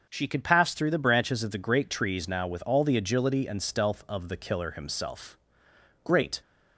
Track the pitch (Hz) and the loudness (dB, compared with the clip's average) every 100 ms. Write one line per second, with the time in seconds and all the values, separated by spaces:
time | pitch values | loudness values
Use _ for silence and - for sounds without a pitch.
0 | _ - 143 143 - 175 170 - 151 165 | _ -6 -2 -2 4 6 6 0 -2 2
1 | 131 120 117 120 110 104 92 127 - - | 4 4 4 -2 -2 -4 0 0 0 -2
2 | 104 92 85 92 90 87 - 135 151 120 | -2 -2 -2 -4 -4 -6 0 2 4 2
3 | 95 123 131 135 127 101 - - 104 104 | 2 0 2 0 -2 -4 -4 0 0 -2
4 | - 101 87 95 - 95 82 80 73 - | -6 -8 -6 -10 -4 -4 -4 -8 -8 -6
5 | 67 60 - - _ _ _ _ _ _ | -8 -10 -16 -20 _ _ _ _ _ _
6 | - 170 - - _ _ _ | 2 2 2 -8 _ _ _